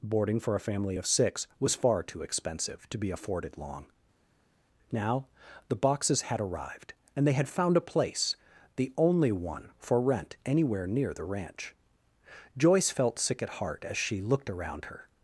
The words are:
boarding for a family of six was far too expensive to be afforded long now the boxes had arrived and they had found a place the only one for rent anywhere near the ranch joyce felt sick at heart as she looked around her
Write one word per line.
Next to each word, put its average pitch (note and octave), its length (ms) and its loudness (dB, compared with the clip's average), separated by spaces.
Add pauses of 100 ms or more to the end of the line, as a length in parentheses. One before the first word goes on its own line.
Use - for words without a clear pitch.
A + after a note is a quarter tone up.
boarding G#2+ 360 2
for A2 160 0
a G2 100 -2
family G2+ 320 0
of F2 100 -4
six - 400 0 (140)
was C3+ 160 0
far A2 260 2
too D#2+ 200 -10
expensive - 680 -6
to A2+ 80 -6
be G2 140 -2
afforded E2+ 460 -6
long C#2+ 300 -10 (1040)
now A#2 360 0 (420)
the B2 60 2
boxes C3+ 480 2
had A2 180 -2
arrived E2+ 520 -8 (220)
and C#3 100 4
they C#3+ 80 4
had C3+ 140 2
found F3 300 2
a E3 40 4
place - 540 -2 (400)
the C3 220 0
only E3 340 4
one E2+ 460 -4
for A#2+ 240 2
rent B2 340 0 (100)
anywhere B2+ 420 2
near G#2+ 260 0
the - 100 -8
ranch F#2 520 -8 (840)
joyce F3 320 6
felt B2 300 0
sick - 220 -2
at - 160 -6
heart F2 280 -4
as - 120 -4
she G2 240 -2
looked C3 280 0
around E2 360 -6
her - 240 -16 (140)